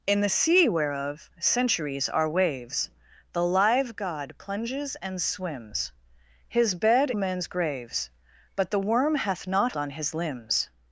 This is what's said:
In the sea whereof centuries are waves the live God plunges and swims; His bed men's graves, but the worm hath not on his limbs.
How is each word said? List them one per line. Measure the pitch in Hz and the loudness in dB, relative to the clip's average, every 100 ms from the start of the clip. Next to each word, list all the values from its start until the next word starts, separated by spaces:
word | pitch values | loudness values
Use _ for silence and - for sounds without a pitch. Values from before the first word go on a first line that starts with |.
| - | 2
In | 202 | 2
the | 202 | 2
sea | - - 359 302 | 2 4 4 4
whereof | 165 147 143 143 151 - - | 2 0 0 -4 -6 -16 -4
centuries | - 240 254 - 147 139 - | -2 0 0 0 -2 -4 -2
are | 156 156 | 0 0
waves | 170 180 131 120 - - _ _ - _ | 2 0 0 -6 -6 -6 _ _ -20 _
the | 175 | 0
live | 175 185 208 247 254 | 2 4 4 4 0
God | 220 196 156 139 - | -4 -4 -4 -6 -10
plunges | - 202 233 269 285 - | -6 -4 -4 -4 -6 -6
and | 190 185 | -6 -4
swims; | - - 180 135 110 - - - _ - _ _ - | -4 -4 -4 -4 -6 -6 -8 -10 _ -20 _ _ -2
His | 233 226 | 2 2
bed | 180 214 240 277 | 2 4 4 4
men's | 208 190 185 170 | 0 -2 -2 -4
graves, | 180 165 135 117 - - _ _ - _ | -2 -2 -2 -6 -8 -8 _ _ -20 _
but | - 185 | -4 0
the | 202 | 0
worm | 196 233 294 302 | 2 2 2 0
hath | 214 180 185 | 0 -4 0
not | 190 247 | 2 2
on | 151 143 | 0 -6
his | 143 147 | -4 -4
limbs. | 160 170 123 110 - - _ _ | -2 -4 -4 -4 -2 -2 _ _